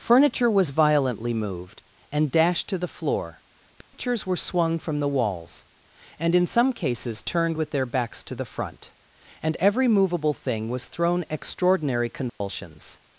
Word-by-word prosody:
Furniture 250 0 +5
was 195 -8 +3
violently 135 -6 +2
moved 100 -4 -5 0.3
and 150 -1 +1
dashed 165 +3 +3
to 190 - -1
the 180 - -2
floor; - - -4 0.3
pictures 245 -3 -4
were 185 -1 0
swung 165 -2 0
from 155 -2 -3
the 145 -1 0
walls, 95 -10 -2 0.5
and 165 +2 +1
in 175 0 +5
some 245 +6 +3
cases 120 - -3
turned 165 -1 0
with 155 -1 -3
their 135 -2 0
backs 125 -1 -3
to - - -8
the - - -5
front, - - -8 0.5
and 160 0 -1
every 225 +8 +4
movable 175 -7 +3
thing 115 -5 -4
was 125 0 -4
thrown 170 0 0
extraordinary 155 -6 +1
convulsions. 115 -6 -7
155 Hz, 155 wpm, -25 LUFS, 125-180 Hz, 0.5 s, Furniture